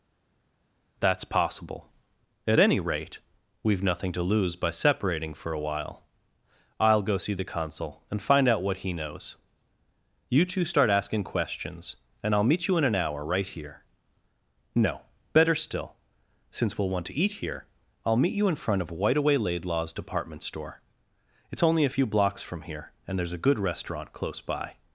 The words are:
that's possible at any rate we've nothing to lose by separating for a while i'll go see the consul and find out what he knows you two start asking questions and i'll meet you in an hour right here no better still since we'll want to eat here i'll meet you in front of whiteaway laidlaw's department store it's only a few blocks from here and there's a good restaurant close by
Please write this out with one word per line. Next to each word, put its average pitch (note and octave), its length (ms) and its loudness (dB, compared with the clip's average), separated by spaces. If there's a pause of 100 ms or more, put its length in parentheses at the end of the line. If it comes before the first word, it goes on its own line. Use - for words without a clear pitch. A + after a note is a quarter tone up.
(1000)
that's F#2 240 0
possible E2+ 640 -4 (560)
at A2+ 140 4
any F#3 200 4
rate D#2 380 -4 (440)
we've G2+ 200 2
nothing F#2 300 0
to F2+ 100 -2
lose F#2 340 2
by E2+ 140 -2
separating E2 640 0
for - 180 -8
a D#2 80 -2
while D2+ 440 -6 (760)
i'll G#2+ 220 4
go G2 160 0
see G#2 160 -2
the F2+ 100 -2
consul D#2+ 680 -6
and G#2 120 -4
find C#3 260 6
out G#2 140 4
what F#2+ 160 -2
he F#2+ 140 -4
knows D#2 440 -8 (920)
you D3 140 4
two F3+ 200 -2
start C3 260 4
asking G2+ 340 0
questions E2 720 -6 (260)
and G#2+ 120 0
i'll G#2 100 4
meet D#3 220 2
you F#3 100 2
in D#3 80 2
an A2+ 120 2
hour D2+ 280 -2
right F#2 220 0
here D2 380 -12 (920)
no G2+ 280 2 (300)
better D#3+ 220 6
still - 400 -6 (560)
since - 260 0
we'll F#2+ 140 0
want F2+ 160 -2
to - 100 -10
eat F#3+ 180 0
here C#2+ 320 -8 (380)
i'll A2+ 120 2
meet E3+ 180 2
you G3 140 2
in E3 80 0
front G2 260 0
of E2 80 -4
whiteaway C3+ 500 2
laidlaw's E2+ 520 -2
department E2 500 -6
store - 400 -10 (680)
it's - 100 -2
only E3 220 4
a C3 60 2
few C3 180 0
blocks G2+ 360 2
from E2 200 -8
here D2+ 300 -10 (160)
and F#2 120 -2
there's F2 140 -4
a E2+ 100 -8
good C3 160 4
restaurant E2 540 -4
close E2 260 -6
by D2+ 360 -6 (180)